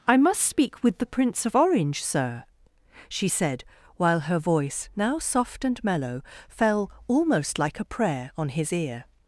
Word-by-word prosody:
"I 240 Hz, +2 st, +7 dB
must 350 Hz, +10 st, +5 dB
speak 285 Hz, -7 st, +2 dB
with 240 Hz, -, +3 dB
the 250 Hz, -, -2 dB
Prince 250 Hz, -1 st, 0 dB
of 230 Hz, -, -2 dB
Orange, 260 Hz, -, +3 dB
sir," 125 Hz, -6 st, -2 dB, 0.6 s
she 195 Hz, -, -2 dB
said 160 Hz, -8 st, 0 dB, 0.3 s
while 170 Hz, -1 st, +3 dB
her 170 Hz, +3 st, -1 dB
voice 155 Hz, -4 st, -1 dB
now 225 Hz, +9 st, 0 dB
soft 250 Hz, -4 st, -1 dB
and 250 Hz, -2 st, -1 dB
mellow 135 Hz, -, -2 dB, 0.2 s
fell 210 Hz, -3 st, +1 dB, 0.2 s
almost 260 Hz, -, +2 dB
like 150 Hz, +8 st, -2 dB
a -, -, -4 dB
prayer 145 Hz, -, -3 dB
on 155 Hz, -2 st, -3 dB
his 155 Hz, +3 st, -3 dB
ear. 140 Hz, -9 st, -4 dB
180 Hz, 170 wpm, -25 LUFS, 150-245 Hz, 0.6 s, I